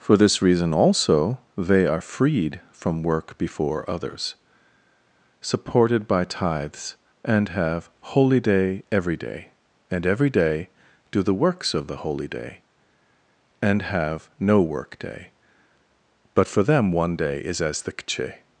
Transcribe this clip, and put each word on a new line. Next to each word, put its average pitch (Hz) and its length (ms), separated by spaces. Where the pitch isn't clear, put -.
For 107 160
this 101 240
reason 87 320
also 95 640
they 95 300
are 80 160
freed 117 580
from 82 320
work 80 340
before 78 500
others, - 480
supported 117 680
by 92 160
tithes 78 720
and 104 260
have 85 500
holy 131 400
day 95 420
every 87 240
day, 57 360
and 90 160
every 123 240
day 82 380
do 101 100
the 95 140
works 175 400
of 73 100
the 69 120
holy 71 300
day, - 360
and 101 220
have 80 560
no 101 240
work 76 340
day, - 360
but 95 140
for - 160
them 120 280
one 85 240
day 73 220
is 85 240
as 78 220
the - 100
kche. - 480